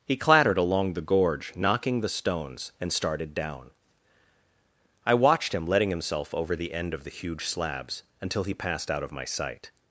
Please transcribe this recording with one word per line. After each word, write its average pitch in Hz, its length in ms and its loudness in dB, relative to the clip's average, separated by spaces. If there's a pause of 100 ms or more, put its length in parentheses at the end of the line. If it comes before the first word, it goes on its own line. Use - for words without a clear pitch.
He 135 140 0
clattered 143 400 6
along 95 360 4
the 85 80 -2
gorge 82 540 2
knocking 110 460 2
the 104 80 -2
stones 78 720 -4
and 90 120 -2
started 78 420 -2
down. 71 380 -8 (1300)
I 117 80 4
watched 135 400 4
him 82 140 -2
letting 98 220 2
himself 80 440 -4
over 82 220 -2
the 80 180 -6
end 85 200 -4
of 73 100 -8
the 73 60 -10
huge 82 360 -8
slabs 71 580 -6 (180)
until 98 220 -2
he 98 100 -4
passed 85 380 -4
out 73 120 -2
of 71 80 -8
my 65 140 -8
sight. - 460 -8 (180)